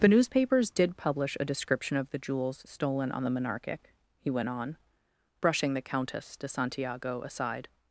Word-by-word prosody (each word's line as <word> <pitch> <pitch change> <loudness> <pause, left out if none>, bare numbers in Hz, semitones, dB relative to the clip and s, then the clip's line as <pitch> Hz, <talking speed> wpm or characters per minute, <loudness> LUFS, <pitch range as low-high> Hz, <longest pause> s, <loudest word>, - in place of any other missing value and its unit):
"The 205 - +11
newspapers 250 +2 +7
did 180 -1 +3
publish 140 -4 0
a - - +1
description 140 0 0
of 135 0 -1
the 145 - -4
jewels 130 0 -2
stolen 135 -3 -1
on 130 - -3
the 125 - +1
Monarchic," 125 -1 -4 0.2
he - - -2
went 120 -3 0
on, 125 +5 -4 0.6
brushing 155 -5 +4
the 130 - -1
Countess 130 0 -4
de 140 - -7
Santiago 125 -1 -3
aside. - - -4
135 Hz, 165 wpm, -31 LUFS, 130-155 Hz, 0.6 s, The